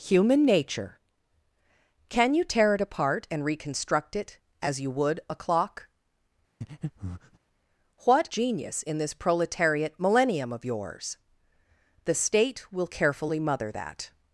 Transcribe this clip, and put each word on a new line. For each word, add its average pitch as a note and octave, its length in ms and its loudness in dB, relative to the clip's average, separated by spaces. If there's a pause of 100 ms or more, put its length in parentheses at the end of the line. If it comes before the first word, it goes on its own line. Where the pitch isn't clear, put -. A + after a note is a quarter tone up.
"Human A3+ 340 6
nature. D3 560 0 (1080)
Can A#3+ 240 4
you E4 100 2
tear G#3+ 300 4
it G3 80 0
apart D#3+ 480 -2
and D3 160 -4
reconstruct D3+ 720 -4
it, - 240 -8 (200)
as C#3+ 220 -4
you C3+ 80 -4
would C#3+ 300 0 (100)
a D#3 60 -6
clock? - 540 -2 (2250)
What C#4 260 4
genius A3+ 540 -4
in D#3 160 -4
this D3+ 160 -4
proletariat E3 840 0
millennium F#3+ 520 2
of A#2+ 140 -10
yours?" G#2+ 540 -8 (840)
"The E3 100 2
state - 580 0
will F3+ 140 -2
carefully D#3 520 0
mother C#3 340 -2
that." D#2+ 400 -12 (200)